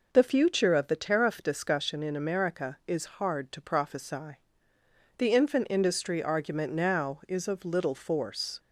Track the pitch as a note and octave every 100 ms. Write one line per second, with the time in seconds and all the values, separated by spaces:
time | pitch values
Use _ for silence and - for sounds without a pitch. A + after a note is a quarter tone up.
0 | _ B3+ B3+ C4+ E4 - G3 D#3 C#3 D#3
1 | - G#3 A#3 - - C#3+ - D3 - D3
2 | D3+ D3 D3+ F#3 F#3 - C3 C#3+ - E3+
3 | - - G3 D3+ C3+ - - D#3 C#3+ C#3
4 | - C#3 D3+ - _ _ _ _ _ _
5 | _ - A#3+ B3 C#4+ C#4 A3 G3 F#3 F3+
6 | - E3+ D3+ D#3+ D3+ D3+ D3 D#3 F3+ F3+
7 | C#3 C#3 - F#3 F#3+ F#3+ F3 F3+ E3+ C3+
8 | - D#3 A2 - - - _